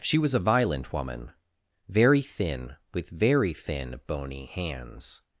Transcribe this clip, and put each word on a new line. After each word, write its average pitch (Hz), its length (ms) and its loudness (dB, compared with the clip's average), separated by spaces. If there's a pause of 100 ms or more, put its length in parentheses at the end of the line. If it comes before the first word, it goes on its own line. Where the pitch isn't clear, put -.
She - 140 2
was 151 160 2
a 123 60 2
violent 95 520 2
woman, 62 400 -6 (560)
very 123 360 6
thin 65 520 -4 (160)
with 87 180 -4
very 107 440 2
thin 67 540 -6
bony 67 400 -6
hands. 69 760 -8 (200)